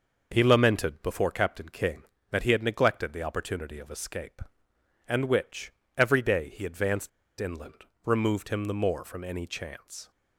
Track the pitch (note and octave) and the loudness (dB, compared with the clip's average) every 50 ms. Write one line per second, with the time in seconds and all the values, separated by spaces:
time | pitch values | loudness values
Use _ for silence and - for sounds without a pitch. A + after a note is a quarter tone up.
0 | _ _ _ _ _ _ - A2+ A#2+ B2 A#2+ A#2+ A#2+ A2+ G#2+ F#2+ - E2 D2 - | _ _ _ _ _ _ 2 4 8 8 8 8 8 6 4 4 -2 -4 -6 -4
1 | - F#2 - - G2+ F2 - - G#2 - - - D#2+ E2 - - G#2 F2 D2 D#2 | -8 -6 0 0 0 0 2 0 0 0 -2 -8 -16 -16 -6 -2 -2 -2 -2 -4
2 | - _ _ _ _ _ - F#2+ - A#2+ A#2 G#2+ A2 A#2 A2 - C3 A2+ - - | -18 _ _ _ _ _ -4 -2 2 2 2 2 2 -2 0 4 2 2 2 0
3 | F2+ D#2 D2+ E2+ D#2+ D2+ - F2+ - - G2 F2 D#2+ C#2+ D2 D2 C#2+ - - - | -8 -8 -6 -6 -6 -4 -4 -6 -6 -4 -6 -6 -6 -10 -12 -14 -12 -12 -12 -12
4 | - - - F#2 D2+ - _ - - - _ _ _ _ _ _ _ _ _ _ | -12 -8 -8 -10 -10 -10 _ -14 -16 -16 _ _ _ _ _ _ _ _ _ _
5 | _ - A#2+ B2+ C3+ C3 C3 G#2 - _ - - - - _ _ _ _ _ - | _ -2 -2 0 2 2 0 0 0 _ -12 -14 -14 -14 _ _ _ _ _ 2
6 | B2+ A#2 C#3 C3 A#2+ A2+ G2+ F2 D2+ C#2+ - - G2+ F2 E2 E2+ G2+ G2 G2+ G2+ | 4 4 4 2 4 2 0 0 0 -6 -10 -8 -8 -8 -2 -2 0 0 0 0
7 | - - _ _ _ _ _ - G#2 F2+ E2+ D2+ C#2+ - - _ - _ _ _ | -4 -10 _ _ _ _ _ -8 -6 -6 -6 -8 -12 -16 -18 _ -20 _ _ _
8 | _ A#2 A#2 A2+ A2 G#2+ G#2+ G2+ - - A2 G#2 G#2 G2+ G2+ G#2 G#2 F#2+ E2+ D2 | _ 0 2 4 4 2 2 0 -2 -4 -4 -2 -2 -2 -2 0 0 0 0 -2
9 | D#2+ - - F#2 F2 F2+ F2+ F2+ F2 - - - F2+ D#2 C2+ - _ _ - - | -8 -10 -10 -10 -8 -6 -6 -6 -8 -8 -10 -10 -10 -12 -12 -16 _ _ -18 -18
10 | - _ _ _ _ _ _ | -18 _ _ _ _ _ _